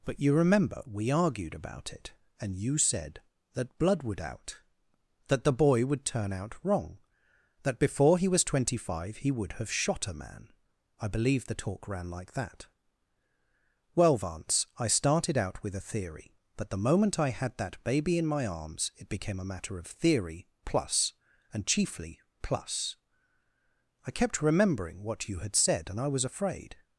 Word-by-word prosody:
But - - -8
you 140 0 +4
remember 175 +4 +4
we 110 +2 -3
argued 140 - +1
about - - -11
it, - - -16 0.3
and 95 -3 -6
you 125 +10 -2
said - - +2 0.3
that 125 0 -6
blood 170 -2 +3
would 105 -4 -6
out; - - -11 0.7
that 135 -4 +2
the 150 - +5
boy 130 -3 +5
would 145 -1 -2
turn 105 -6 -2
out 95 +4 -8
wrong; 175 - -1 0.6
that 135 -4 -2
before 145 +4 +6
he 190 +2 +1
was 180 -2 +6
twenty 125 -4 +1
five 100 +1 -7
he 140 - 0
would 105 - -5
have - - -7
shot - - 0
a - - -7
man?" - - -16 0.5
"I 110 - -4
believe 115 +4 0
the 115 - -4
talk 105 -4 -8
ran 90 -3 -8
like 90 +1 -12
that." - - -8 1.3
"Well, 170 -4 +7
Vance, 85 -7 0
I - - -2
started 150 +1 +4
out 100 -4 -1
with 105 -2 -7
a 95 - -9
theory; 90 -9 -8 0.2
but - - -8
the 100 +5 -2
moment 185 +2 +4
I 150 - +3
had 125 +1 -5
that - - -7
baby 160 +5 +1
in 165 - +1
my 145 -4 0
arms, 80 -5 -4
it - - -19
became 100 -2 -6
a 95 +1 -7
matter 95 0 -8
of 85 - -13
theory, 100 - 0 0.2
plus, - - +2 0.4
and 105 -3 -6
chiefly 200 -3 0 0.2
plus. - - -3 1.1
I - - -7
kept 240 -8 0
remembering 155 - +2
what 110 0 -5
you 100 -4 -7
had 100 +1 -6
said, 85 +3 +5
and 105 +4 -7
I 140 - -1
was 135 -2 +1
afraid. 180 +8 -5
120 Hz, 175 wpm, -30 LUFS, 100-150 Hz, 1.3 s, Well